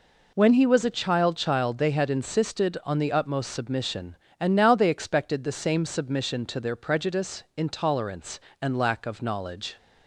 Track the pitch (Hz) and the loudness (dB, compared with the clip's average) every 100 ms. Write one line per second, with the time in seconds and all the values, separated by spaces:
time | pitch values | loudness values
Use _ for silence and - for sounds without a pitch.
0 | _ _ _ - 214 247 262 247 233 - | _ _ _ 4 6 6 6 4 4 -2
1 | 190 175 175 165 - 135 123 123 151 147 | 0 2 2 0 0 2 0 0 0 2
2 | 143 135 - - 220 - 190 175 - 147 | 0 0 0 -2 -2 0 -2 -2 -4 -2
3 | 147 143 143 139 127 - 120 131 127 98 | 2 0 0 -4 -4 -8 -4 -4 -4 -8
4 | 90 - _ _ 180 196 214 240 196 156 | -10 -16 _ _ 2 4 6 6 4 0
5 | - 151 - 143 139 - 170 160 160 - | -2 -2 0 -4 -4 -4 -2 0 -2 -4
6 | 131 139 - 127 117 131 117 120 - 156 | -4 -4 -2 -4 -6 -6 -6 -6 -2 -2
7 | 185 185 185 - _ - 156 - 160 139 | 0 -4 -6 -12 _ -6 -4 -2 -2 0
8 | 107 92 - - - _ 139 127 120 113 | -2 -8 -12 -16 -18 _ -4 0 0 0
9 | 120 110 117 101 92 90 - - _ _ | -6 -6 -4 -4 -6 -8 -12 -14 _ _